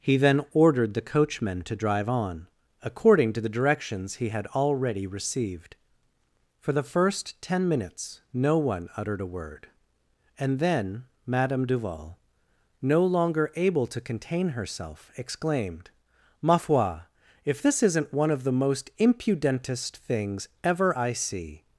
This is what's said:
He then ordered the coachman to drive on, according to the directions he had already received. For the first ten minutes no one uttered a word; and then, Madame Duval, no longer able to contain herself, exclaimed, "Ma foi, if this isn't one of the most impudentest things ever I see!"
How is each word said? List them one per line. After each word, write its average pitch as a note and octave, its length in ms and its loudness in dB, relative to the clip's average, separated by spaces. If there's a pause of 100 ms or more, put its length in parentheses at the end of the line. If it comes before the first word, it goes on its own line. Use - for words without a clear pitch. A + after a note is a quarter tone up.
He C3+ 160 4
then C#3 340 6
ordered C3 440 6
the A2 120 -4
coachman A#2 540 0
to A2 140 -6
drive G#2 340 0
on, F#2+ 380 -4 (340)
according C3 520 4
to A2+ 80 -4
the A2 80 -4
directions A2+ 680 -2
he A#2 140 -4
had G#2 200 -6
already C3 580 -2
received. F#2+ 680 -6 (840)
For - 140 -6
the C#3+ 120 0
first F3+ 580 -2
ten F#3 260 -2
minutes C3 540 -4 (120)
no C#3+ 240 2
one G2+ 380 0
uttered G#2 240 -4
a F#2+ 60 -4
word; E2 420 -10 (720)
and C3+ 200 -2
then, B2 440 -2 (240)
Madame C3 400 0
Duval, F2 500 -4 (640)
no D3+ 240 4
longer E3+ 520 2
able E3 300 2
to - 120 -8
contain E3+ 500 -4
herself, F#2 680 -10
exclaimed, A#2+ 760 -4 (500)
"Ma E3 180 4
foi, G#2+ 420 2 (480)
if C#3+ 160 -2
this C#4+ 200 4
isn't D#3+ 300 2
one D3+ 180 2
of C3+ 120 0
the C3 100 0
most C3+ 460 0
impudentest D3+ 1000 0
things G2+ 500 -4 (160)
ever F3 360 0
I A#2+ 140 0
see!" E2 500 -8 (160)